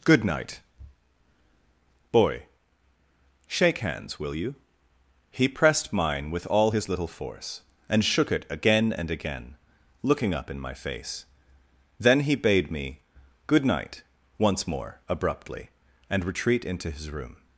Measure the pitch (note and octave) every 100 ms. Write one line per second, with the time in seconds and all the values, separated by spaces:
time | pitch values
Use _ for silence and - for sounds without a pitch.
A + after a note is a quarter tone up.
0 | - D3+ G#2 C#2+ A#1 - _ _ - _
1 | _ _ _ _ _ _ _ _ _ _
2 | _ A#2+ F2+ A#1+ - _ _ _ _ _
3 | _ _ _ _ _ - F3 - G2+ A1
4 | G#1 - D2 D2+ G#2 C#3+ _ _ _ _
5 | _ _ _ - C3 - D#3 D3+ - G2
6 | D#2+ C#2 D2 E2+ - G#2+ A2 G#2+ G2 F2
7 | E2 - C2+ A1 - - _ _ _ A2
8 | G#2 - D3+ D#2+ - D#2 A2+ A2 A2+ -
9 | E2 E2 D#2+ C2 A#1+ C2+ _ _ _ _
10 | B2+ C#3+ A2 D2 - C#2 C2 C2 - B1
11 | - - - _ _ _ _ _ _ _
12 | A2 C3+ C#3+ C3+ A2 G2 D2 D#2 C2+ C#2
13 | _ - - _ - D3 C3 D#2+ G1+ -
14 | _ _ _ - G#2+ F#2 - C#2 G#1+ -
15 | - F2+ E2+ D2 - B1+ - _ _ _
16 | _ G2 F2+ F2 A#2+ A#2+ - F2+ E2+ C#2+
17 | D2+ D2 B1 B1 _